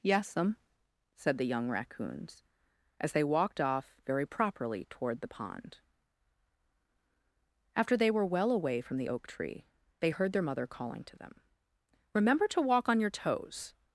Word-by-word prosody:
"Yes'm," 200 Hz, 0 st, +2 dB, 0.6 s
said 145 Hz, -3 st, +1 dB
the 130 Hz, -, 0 dB
young 120 Hz, -1 st, -1 dB
Raccoons, 120 Hz, -, -6 dB, 0.6 s
as 150 Hz, 0 st, -2 dB
they 150 Hz, -, +4 dB
walked 160 Hz, +7 st, +2 dB
off 135 Hz, -2 st, -1 dB
very 135 Hz, +1 st, +1 dB
properly 125 Hz, -, -2 dB
toward 120 Hz, -2 st, -5 dB
the -, -, -7 dB
pond. -, -, -11 dB, 2.0 s
After 225 Hz, +2 st, +4 dB
they 230 Hz, -2 st, +5 dB
were 215 Hz, -2 st, +3 dB
well 190 Hz, +5 st, +2 dB
away 140 Hz, -, +1 dB
from 130 Hz, -, -5 dB
the 130 Hz, -2 st, -2 dB
oak 125 Hz, -1 st, -5 dB
tree, -, -, -8 dB, 0.3 s
they 165 Hz, -, +3 dB
heard 190 Hz, +4 st, +1 dB
their 200 Hz, -2 st, +2 dB
mother 135 Hz, -6 st, -2 dB
calling 120 Hz, -1 st, -9 dB
to -, -, -18 dB
them: -, -, -18 dB, 0.7 s
"Remember 255 Hz, -, +5 dB
to 355 Hz, -4 st, +2 dB
walk 245 Hz, -3 st, +4 dB
on 230 Hz, -1 st, +6 dB
your 210 Hz, -1 st, +2 dB
toes!" -, -, -4 dB
170 Hz, 155 wpm, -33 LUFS, 130-215 Hz, 2.0 s, on